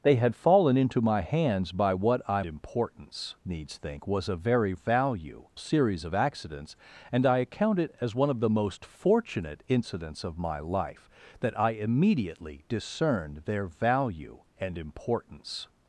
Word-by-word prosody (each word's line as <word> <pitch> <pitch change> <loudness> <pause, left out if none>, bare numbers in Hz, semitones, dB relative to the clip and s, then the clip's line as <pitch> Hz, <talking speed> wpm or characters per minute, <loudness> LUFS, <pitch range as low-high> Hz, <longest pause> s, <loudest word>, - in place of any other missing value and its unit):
They 145 0 +8
had 120 -2 +3
fallen 165 -7 +7
into 130 -1 +3
my 110 -3 +3
hands 105 - 0
by 95 +1 +2
what 115 +7 +1
I 100 0 +1
importance 75 -3 -6
needs 80 -5 -8
think 70 0 -11
was 100 0 -2
a 95 - -1
very 110 +2 +2
value 115 - -1
series 115 - +1
of - - -8
accidents; 75 0 -2 0.3
and 125 +2 +3
I 125 -1 +6
account 205 - +1
it 160 - -2
as 120 -3 -3
one 140 +3 +3
of 125 -5 -1
the 115 -2 +3
most 105 -4 -1
fortunate 185 - 0
incidents 100 - -2
of 85 -3 -7
my 80 -4 -4
life 85 +1 -5 0.3
that - - -2
I 115 - +3
immediately 105 - 0
discerned 90 - -2
their 105 -2 -2
value 115 - -1
and 95 -3 -6
importance. 75 -3 -6
105 Hz, 155 wpm, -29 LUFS, 85-125 Hz, 0.3 s, They